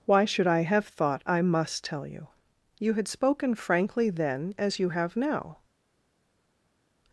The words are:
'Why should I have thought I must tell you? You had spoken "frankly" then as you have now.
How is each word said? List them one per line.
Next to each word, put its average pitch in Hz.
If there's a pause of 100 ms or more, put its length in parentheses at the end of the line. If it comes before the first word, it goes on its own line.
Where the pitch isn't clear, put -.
'Why 196
should 190
I 170
have 208
thought 143
I 175
must 165
tell 143
you? 147 (520)
You 220
had 208
spoken 262
"frankly" 190
then 160
as 202
you 185
have 170
now. 240 (1500)